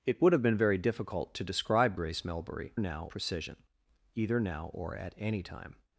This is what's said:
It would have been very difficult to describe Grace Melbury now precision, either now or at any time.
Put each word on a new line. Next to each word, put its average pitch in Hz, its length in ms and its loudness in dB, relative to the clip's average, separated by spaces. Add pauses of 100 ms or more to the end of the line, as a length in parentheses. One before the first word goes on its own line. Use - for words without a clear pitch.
It - 180 0
would 175 120 8
have 147 80 4
been 113 160 4
very 101 220 4
difficult 101 560 -2
to - 80 -6
describe 113 520 2
Grace 82 280 -4
Melbury - 560 -6
now 82 300 -4
precision, - 560 -6 (500)
either 113 260 0
now 85 340 -2
or - 220 -6
at - 220 -8
any 104 240 -2
time. - 360 -12 (220)